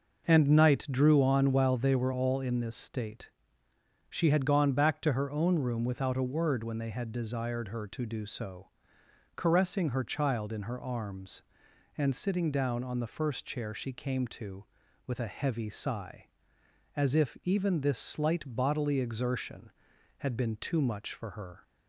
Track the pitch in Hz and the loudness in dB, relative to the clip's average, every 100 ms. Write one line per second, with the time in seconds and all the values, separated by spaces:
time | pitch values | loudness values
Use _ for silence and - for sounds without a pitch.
0 | _ _ - 165 143 151 156 135 - 127 | _ _ 4 6 8 8 8 4 0 4
1 | 151 151 131 135 139 135 131 123 135 131 | 6 6 6 4 4 4 2 2 2 2
2 | 127 127 131 135 131 123 117 - - - | 0 0 0 0 0 -2 -2 -6 -6 -6
3 | 110 110 - _ _ _ _ _ _ _ | -6 -10 -20 _ _ _ _ _ _ _
4 | _ - 160 147 135 143 143 131 151 - | _ 0 2 4 4 4 4 4 2 2
5 | 156 131 139 147 170 170 127 117 120 123 | 0 0 -2 0 2 2 2 0 -2 -2
6 | 135 127 127 147 165 127 113 113 113 110 | -2 0 -2 0 0 0 -2 -4 -4 -4
7 | 117 117 113 117 117 120 104 113 104 - | -4 -4 -4 -4 -4 -4 -4 -6 -6 -6
8 | 113 110 104 - 104 92 - _ _ _ | -4 -4 -6 -6 -8 -8 -16 _ _ _
9 | _ _ _ - 170 170 185 - 165 131 | _ _ _ -2 4 4 4 0 0 -2
10 | 117 - 147 120 107 107 101 127 131 123 | -4 -2 0 0 -2 -6 -6 -6 -4 -4
11 | 104 95 95 - _ _ _ _ _ - | -4 -8 -10 -14 _ _ _ _ _ -2
12 | 139 131 202 180 165 139 131 123 127 123 | 0 0 -2 0 0 0 0 -2 -2 -4
13 | 117 - 156 135 - - 110 104 135 127 | -4 -2 -2 -2 -6 -6 -6 -6 -8 -6
14 | 139 131 123 - 104 95 - _ _ _ | -4 -2 -2 -6 -10 -10 -16 _ _ _
15 | - 123 107 - 139 113 107 - 143 110 | -8 -6 -6 -2 -2 -2 -6 -4 -4 -4
16 | 90 - - _ _ _ _ _ _ - | -8 -14 -20 _ _ _ _ _ _ -2
17 | 143 147 147 - 180 196 196 175 139 131 | 2 2 2 -2 -2 0 0 0 0 -2
18 | - - 151 170 135 113 131 151 147 139 | -4 0 0 0 -4 -2 0 0 0 0
19 | 123 110 123 123 - - - _ _ _ | -2 -2 -2 -2 -6 -12 -18 _ _ _
20 | _ _ 139 117 117 110 - 165 131 104 | _ _ -4 -2 -2 -2 -2 2 2 0
21 | - - 110 107 92 87 _ _ | -8 -10 -10 -8 -10 -12 _ _